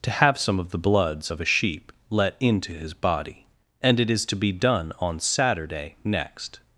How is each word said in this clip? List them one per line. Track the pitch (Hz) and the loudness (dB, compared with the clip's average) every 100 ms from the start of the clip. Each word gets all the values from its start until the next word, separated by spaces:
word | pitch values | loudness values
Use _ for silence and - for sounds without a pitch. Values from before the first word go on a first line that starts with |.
to | - | -2
have | - 147 135 | 4 4 4
some | - 95 | -2 -2
of | 87 | -2
the | 90 | -2
bloods | 90 104 82 78 - | 2 2 2 -2 -8
of | 80 | -6
a | |
sheep | 85 - 104 76 - _ _ | -2 0 -2 -6 -14 _ _
let | 107 98 - | 0 0 2
into | 127 104 90 | 2 2 -2
his | 80 80 | -10 -10
body, | 85 92 78 76 - _ _ _ _ | -2 0 0 -4 -14 _ _ _ _
and | 127 123 | 2 4
it | 113 | 2
is | 110 - | 0 -2
to | 101 | 0
be | 104 | 0
done | 92 123 110 80 - | 2 2 2 -2 -4
on | 90 80 | -4 -2
Saturday | - - 127 92 78 78 76 - | -2 0 2 0 -4 -8 -10 -6
next. | 107 95 69 - - - _ | -2 -2 -4 -12 -16 -16 _